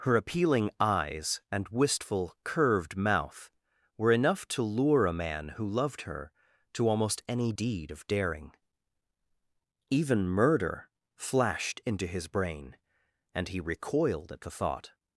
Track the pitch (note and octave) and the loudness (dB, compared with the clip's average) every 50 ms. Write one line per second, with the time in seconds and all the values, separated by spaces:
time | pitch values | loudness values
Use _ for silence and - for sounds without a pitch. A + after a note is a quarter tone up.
0 | - C3 A#2+ A2+ G2+ - - F3 F3 E3 C#3 A#2 G#2 G#2 _ _ G#2 G#2+ G2+ F2 | 4 4 4 4 2 0 0 2 4 4 4 4 2 0 _ _ 2 2 2 2
1 | D2+ D2 C#2+ D#2 D#2 - - - _ _ G2 G2+ F#2+ - A2+ A#2+ C#3+ C#3 - - | 0 -2 -6 -6 -6 -6 -6 -6 _ _ -4 -4 -4 -2 2 2 2 2 2 -4
2 | - - G#2+ F#2+ F2+ E2+ - _ _ - - E3 D3+ B2+ G#2+ F#2+ E2 D#2 - F#2+ | -4 -2 -2 -2 -2 -4 -8 _ _ -4 0 2 4 4 4 2 2 -2 -4 -2
3 | G2 G#2+ G2+ F2 D2 - - - - - _ _ _ _ _ _ _ _ _ - | 2 2 2 2 0 -4 -12 -20 -20 -20 _ _ _ _ _ _ _ _ _ 0
4 | G#2+ A#2 A#2 A#2 B2+ D#3 G3 - - _ - - A#2+ G#2+ G#2 A#2 C3+ D3+ D3+ C3+ | 4 4 6 6 4 2 2 0 -6 _ -4 -2 -2 -2 0 2 4 4 6 6
5 | G#2 F2 E2+ E2+ E2+ E2 D#2 D2+ D2+ D2+ D2 - A2 G2+ G2+ A#2+ C#3 D3 - - | 4 4 2 -2 -4 -4 -4 -6 -8 -8 -6 -6 -6 -2 -2 -2 -2 -2 -6 -8
6 | - - D2+ C#2 C#2 D#2 _ _ _ _ _ _ _ _ - - A#2 A2 G#2+ A2 | -10 -8 -8 -10 -10 -12 _ _ _ _ _ _ _ _ -2 0 2 2 4 4
7 | A2 G#2+ - - _ - A#2+ B2 A#2+ A#2 G#2+ - G#2 B2 A2+ F2 D2+ D2 D#2+ - | 2 0 0 -4 _ -6 -2 0 0 -2 0 -2 -2 -2 -2 -4 -6 -8 -12 -12
8 | - - G#2 G2+ F#2+ F2 D#2 D2+ D2 D2 _ _ _ _ _ _ _ _ _ _ | -4 -2 0 0 0 0 -2 -6 -10 -18 _ _ _ _ _ _ _ _ _ _
9 | _ _ _ _ _ _ _ _ _ _ _ _ _ _ _ _ _ _ C3 C#3+ | _ _ _ _ _ _ _ _ _ _ _ _ _ _ _ _ _ _ 0 0
10 | E3 C3+ B2 G#2 F#2+ F2+ F2+ G2 A2+ D3 E3 A#2 F#2 D#2+ D#2 - - _ _ _ | 2 2 2 2 2 2 2 4 4 4 4 2 0 -2 -4 -8 -14 _ _ _
11 | _ _ _ _ - - - C3 B2 G#2+ E2+ - - - - - _ B2+ G#2+ F2+ | _ _ _ _ -10 -2 0 2 2 0 -2 -4 -6 -8 -8 -6 _ -4 -4 -4
12 | G2 E2+ F2 F#2 E2 - - G2+ F#2 F2 D#2+ D2 C#2 - - _ _ _ _ _ | -4 -4 -4 -6 -8 -2 -2 -2 -2 -2 -4 -8 -12 -16 -18 _ _ _ _ _
13 | _ _ _ _ _ _ _ F2 F#2+ - F#2 F#2 D#2+ E2 D#2+ _ - - - D3 | _ _ _ _ _ _ _ -6 -6 -4 -6 -6 -4 -4 -6 _ -6 -2 0 2
14 | E3+ C3+ F2+ D2+ E2 - - - - F2 - - G2+ D#2+ C2 - - - _ _ | 2 2 0 -2 -6 -12 -14 -12 -12 -12 -6 -4 -4 -4 -4 -6 -10 -20 _ _
15 | _ _ _ | _ _ _